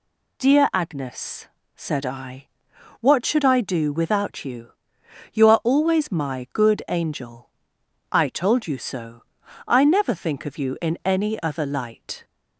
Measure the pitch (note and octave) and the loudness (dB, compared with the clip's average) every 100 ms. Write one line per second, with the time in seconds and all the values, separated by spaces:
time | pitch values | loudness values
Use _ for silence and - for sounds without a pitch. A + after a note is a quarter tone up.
0 | _ _ _ _ C4 C#4+ C#4+ F#3 E3+ C#3 | _ _ _ _ 4 6 4 0 -4 -6
1 | B2+ - - - - _ _ _ - C#3+ | -8 -10 -14 -14 -20 _ _ _ -6 -4
2 | C3+ C3 C3 C3 _ _ _ _ - - | -4 -8 -12 -14 _ _ _ _ -20 -2
3 | A#3+ C#4+ - D4+ C#4 B3+ F#3+ F3 D3+ D3 | 2 2 2 2 2 2 0 -2 0 -2
4 | E3 G#3 G3+ - C#3 B2 A#2 _ _ _ | 0 0 -2 -8 -10 -10 -14 _ _ _
5 | _ - - - A3 A3 A#3+ C#4 D#4+ E4 | _ -20 -10 4 6 6 4 2 4 2
6 | - E3 C#3+ C3 B2+ - G#3+ G3+ - F3 | 0 -2 -2 -6 -6 0 2 2 -2 -2
7 | E3 D3 A#2+ A#2 _ _ _ _ _ _ | -2 -4 -12 -16 _ _ _ _ _ _
8 | _ E3+ D3 - F#3 A#3+ F3+ C3+ - B2+ | _ 0 0 0 0 0 0 -6 -6 -10
9 | A#2 A#2 _ _ - - - B3+ D4 F#4 | -10 -16 _ _ -20 -20 0 4 4 4
10 | G4+ F3+ E3 D3 D3+ - C3+ C3+ E3 E3+ | 0 -2 -4 -4 -6 -4 -4 -2 -4 -2
11 | F#3 F#3+ G#3+ G#3+ D#3+ D3 D3 C#3+ A#2 - | 0 0 -2 -2 -4 -4 -4 -4 -6 -12
12 | - - _ _ _ | -14 -14 _ _ _